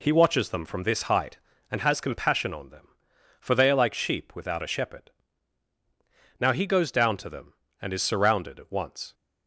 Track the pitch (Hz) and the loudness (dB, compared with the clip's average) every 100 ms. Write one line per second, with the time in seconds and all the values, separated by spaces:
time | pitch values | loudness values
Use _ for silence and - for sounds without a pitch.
0 | 147 156 165 135 107 87 80 95 92 113 | 4 6 4 4 -2 -6 -6 -4 -2 -2
1 | - 101 71 - _ _ _ 107 139 147 | 2 0 0 -16 _ _ _ -2 -2 -2
2 | 143 117 - 135 104 78 67 - _ _ | -4 -2 0 0 -4 -8 -12 -20 _ _
3 | _ _ _ _ - 123 135 139 120 - | _ _ _ _ -2 4 4 4 2 0
4 | - 95 - 87 90 85 80 - 127 - | -4 -6 -6 -10 -6 -6 -4 -6 -6 -10
5 | _ _ _ _ _ _ _ _ _ _ | _ _ _ _ _ _ _ _ _ _
6 | _ _ _ _ 127 127 190 190 160 123 | _ _ _ _ 0 0 0 0 2 2
7 | 117 101 85 76 - _ _ _ 101 95 | 2 0 -8 -12 -16 _ _ _ -6 -4
8 | - 101 104 104 76 65 67 95 80 - | -2 2 4 2 -2 -14 -6 -6 -6 -10
9 | - _ _ _ | -16 _ _ _